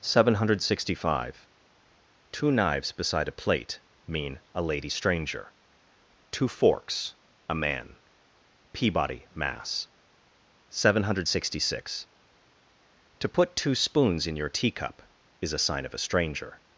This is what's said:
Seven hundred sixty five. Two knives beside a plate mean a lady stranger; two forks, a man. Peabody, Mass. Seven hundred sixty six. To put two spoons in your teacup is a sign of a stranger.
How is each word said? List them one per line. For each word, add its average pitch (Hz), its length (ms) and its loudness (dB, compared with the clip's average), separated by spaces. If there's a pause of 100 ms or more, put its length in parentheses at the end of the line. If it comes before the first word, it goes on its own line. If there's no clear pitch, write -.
Seven 117 300 6
hundred 104 300 2
sixty - 420 -2
five. 69 400 -2 (840)
Two 147 200 0
knives 87 400 2
beside 78 360 -2
a 71 40 -6
plate - 500 -2 (260)
mean 73 320 -4 (160)
a 90 60 -2
lady 76 280 -2
stranger; 80 640 -2 (800)
two - 160 0
forks, - 680 2 (340)
a 82 60 -2
man. 73 380 -2 (840)
Peabody, 78 600 -2
Mass. 67 540 -6 (840)
Seven 107 320 2
hundred 95 260 -2
sixty - 440 -2
six. - 360 -10 (1120)
To - 80 -2
put - 300 2
two 139 180 2
spoons 92 500 2
in 80 120 -4
your 73 100 -2
teacup - 560 -4 (380)
is 76 120 -4
a 73 60 -2
sign 69 260 -2
of 64 80 -10
a - 60 -8
stranger. - 640 -2 (160)